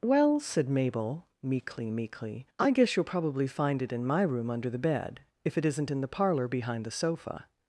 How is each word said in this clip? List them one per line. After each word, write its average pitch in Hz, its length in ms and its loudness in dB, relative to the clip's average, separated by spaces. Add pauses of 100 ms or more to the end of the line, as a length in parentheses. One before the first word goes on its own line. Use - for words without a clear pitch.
"Well," 294 360 4
said 156 280 0
Mabel, 131 600 0 (160)
meekly 127 480 -4
meekly, 113 560 -6 (100)
"I 277 140 4
guess 247 240 4
you'll 175 100 2
probably 147 400 0
find 139 380 0
it 123 100 -4
in 120 100 -4
my 147 200 2
room 123 260 0
under 120 220 -2
the 123 100 -4
bed, 151 400 0 (240)
if - 140 0
it 151 60 0
isn't 143 260 0
in 139 100 0
the 135 80 -2
parlor 160 400 0
behind 117 380 -2
the 113 60 -8
sofa." - 560 -4 (200)